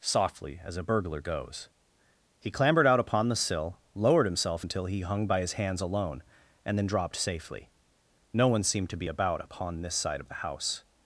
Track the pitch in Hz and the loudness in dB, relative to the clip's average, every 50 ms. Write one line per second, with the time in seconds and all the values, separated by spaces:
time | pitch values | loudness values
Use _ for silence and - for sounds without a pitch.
0 | - - - 117 98 92 - - - 73 73 87 85 - 85 90 87 98 113 110 | -4 2 2 2 2 2 0 -6 -12 -10 -10 -10 -10 -8 -8 -6 0 2 0 0
1 | 90 85 78 73 71 87 80 73 62 - - - - - _ _ _ _ _ _ | 0 -2 -6 -6 -4 -4 -4 -4 -6 -8 -12 -16 -16 -18 _ _ _ _ _ _
2 | _ _ _ _ _ _ _ _ - 107 - - 135 143 165 160 147 131 127 120 | _ _ _ _ _ _ _ _ -10 -8 0 2 4 6 6 6 8 8 6 6
3 | 113 - - 107 113 120 117 - - - 95 80 78 85 - _ _ _ _ 98 | 4 2 2 2 4 2 2 0 0 0 0 -2 -2 -4 -8 _ _ _ _ 2
4 | 104 123 165 170 123 98 87 - - 90 82 85 - 85 - 95 90 92 98 98 | 4 6 6 6 4 4 2 0 0 -2 -2 -2 -4 -4 -4 -4 -2 -2 -2 -4
5 | 90 90 101 101 107 95 98 92 92 87 - - 101 95 95 90 95 87 95 104 | -2 -2 0 0 2 2 2 2 2 -2 -2 -2 -2 -2 -2 -2 -4 -2 -2 -2
6 | 98 82 67 65 - _ - - _ _ _ _ _ - 104 104 101 95 104 98 | -2 -2 -6 -8 -12 _ -20 -20 _ _ _ _ _ -2 0 0 2 2 2 0
7 | 87 82 - - - 101 87 82 - - 64 55 - _ _ _ _ _ _ _ | 0 -2 -4 -4 -4 -4 -4 -6 -8 -10 -12 -14 -14 _ _ _ _ _ _ _
8 | _ _ _ _ _ _ - 113 123 127 117 107 95 - - 104 95 - - 82 | _ _ _ _ _ _ 2 4 4 4 4 2 0 0 0 -2 -2 -4 -4 -6
9 | 90 90 76 - 98 92 82 76 - - - - 92 87 85 82 82 85 - - | -6 -6 -2 0 0 0 0 -2 -6 -12 -10 -8 -8 -6 -6 -6 -6 -6 -6 -4
10 | - 82 73 71 71 - - - - 82 71 67 - - - - _ _ _ _ | -4 -4 -4 -6 -8 -12 -12 -8 -8 -8 -8 -6 -6 -6 -6 -8 _ _ _ _
11 | _ | _